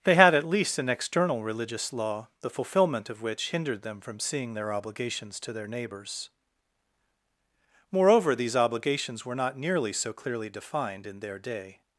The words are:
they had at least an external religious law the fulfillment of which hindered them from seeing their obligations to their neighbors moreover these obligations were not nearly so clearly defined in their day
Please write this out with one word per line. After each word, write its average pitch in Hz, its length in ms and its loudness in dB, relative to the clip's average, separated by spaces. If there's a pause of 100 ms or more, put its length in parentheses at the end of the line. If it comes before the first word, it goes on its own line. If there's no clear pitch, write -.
they 180 120 6
had 180 180 10
at 151 140 2
least 185 320 0
an 131 100 0
external 135 540 0
religious 110 500 -6
law 110 360 -4 (120)
the - 80 -6
fulfillment 143 600 2
of 110 120 -12
which 110 300 -4
hindered 143 320 -4
them 107 180 -10
from 107 180 -12
seeing 123 360 -6
their 107 180 -4
obligations 107 680 -6
to 120 120 -10
their 107 140 -8
neighbors 104 640 -10 (1600)
moreover 190 440 6
these 117 200 -2
obligations 120 680 0
were 123 100 -8
not 131 240 -4
nearly 143 340 -2
so - 180 -4
clearly 113 380 -6
defined 104 580 -8
in 101 140 -12
their 98 200 -10
day 98 400 -10 (180)